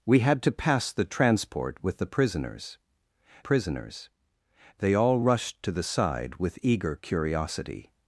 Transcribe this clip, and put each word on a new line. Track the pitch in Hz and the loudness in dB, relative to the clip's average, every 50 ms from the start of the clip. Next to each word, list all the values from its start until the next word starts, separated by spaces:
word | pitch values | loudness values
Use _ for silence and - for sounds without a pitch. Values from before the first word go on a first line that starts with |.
| _ | _
We | 110 123 131 | 6 4 6
had | 113 139 147 131 - | 6 4 2 2 2
to | - | -2
pass | 110 - - 160 143 123 - - | -2 0 0 0 0 2 0 -4
the | - - 101 | -2 -4 -4
transport | - - - 139 120 113 101 - _ - 73 64 67 - - - | -4 0 2 4 4 4 4 0 _ -6 -6 -6 -6 -6 -4 -4
with | 92 - | -4 -2
the | - 98 | -4 -6
prisoners | - - - 135 113 90 80 67 58 53 55 - - - _ _ _ _ _ _ _ _ _ _ _ - - | -4 0 0 0 0 0 -4 -6 -6 -10 -12 -16 -16 -18 _ _ _ _ _ _ _ _ _ _ _ -20 -20
prisoners. | _ - 143 131 95 92 71 64 55 55 - - - - _ _ _ _ _ _ _ _ _ _ - - _ _ | _ 0 0 0 0 -2 -6 -6 -8 -12 -16 -18 -18 -20 _ _ _ _ _ _ _ _ _ _ -20 -20 _ _
They | 101 98 98 | 2 2 4
all | 101 117 123 127 120 | 4 4 4 4 4
rushed | 113 127 123 113 - - - _ | 4 2 2 2 0 -8 -12 _
to | - 107 | -6 -4
the | 85 90 | -4 -4
side | 85 - - - 107 82 67 60 60 64 65 | -4 -2 -2 0 0 0 0 -4 -6 -8 -6
with | 76 90 85 - - | -2 -4 -4 -2 -2
eager | - 127 117 98 90 80 73 | 0 0 0 2 0 -4 -4
curiosity. | - - - 95 85 78 78 80 78 78 76 - - - - 50 50 - _ _ _ _ | -6 -4 -2 -2 0 0 0 0 -2 -2 -4 -6 -8 -8 -8 -10 -12 -14 _ _ _ _